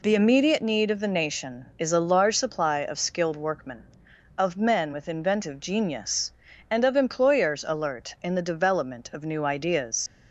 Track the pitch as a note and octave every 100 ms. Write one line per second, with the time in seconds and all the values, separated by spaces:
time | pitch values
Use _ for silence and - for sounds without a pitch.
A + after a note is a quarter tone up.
0 | G#3+ G#3 G#3+ C4 D4 D#4 A3 G#3+ G#3+ G#3
1 | G#3 F#3 D3+ - C3+ B2 C3 - D#3+ E3+
2 | E3+ F#3 G3+ G#3+ A#3+ - D#3+ D3 C#3+ -
3 | - - E3 D3+ D3+ D3 C3+ A#2 - -
4 | - - _ - F#3+ F3+ A3+ G#3 D#3 C#3+
5 | F3 D#3+ E3+ G#3 E3+ C#3 - G#3 G3+ B2+
6 | - - - _ - - - A3+ B3 C4
7 | C4 - C4 C#4+ E3 C#3+ - D#3 D3+ B2
8 | - - F3+ F#3 F3 D#3+ F#3 F#3 C3 A#2+
9 | - - D#3 D#3 D3 C#3+ E3 E3 A#2+ -
10 | - _ -